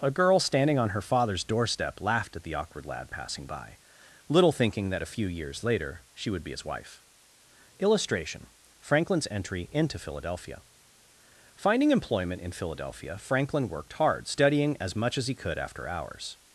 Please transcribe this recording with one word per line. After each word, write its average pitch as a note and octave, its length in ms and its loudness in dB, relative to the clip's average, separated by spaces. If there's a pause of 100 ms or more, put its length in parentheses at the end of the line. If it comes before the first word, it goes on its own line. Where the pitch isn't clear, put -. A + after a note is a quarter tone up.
A C#3 60 2
girl F#3 300 6
standing C#3+ 400 4
on A2+ 100 4
her G2 120 -2
father's A2+ 420 2
doorstep G#2+ 580 0
laughed G#2+ 340 0
at D#2+ 60 -8
the D#2 140 -6
awkward D2 320 -6
lad B1+ 240 -8
passing C#2 340 -10
by, C2+ 360 -12 (500)
little E3 240 8
thinking G#2 380 0
that F2 120 -2
a - 140 -10
few G#2+ 100 0
years E2 380 -6
later F2 380 -2 (120)
she - 160 -6
would F2 140 -4
be D2+ 80 -8
his B1+ 160 -10
wife. - 360 -10 (800)
Illustration: F#3 680 0 (300)
Franklin's D#3+ 520 2
Entry F#2+ 420 -4
into D3 260 0
Philadelphia. D#2+ 640 -8 (920)
Finding C4 380 4
employment F#2 500 2
in F2+ 100 -6
Philadelphia, C#2+ 640 -6
Franklin C3+ 540 0
worked D2+ 240 -10
hard, F#2+ 340 2
studying D3 500 4
as F#2 160 -4
much A2+ 220 0
as B2 120 -2
he C3 60 -4
could D#2+ 240 -4
after C2+ 300 -6
hours. - 480 -8 (180)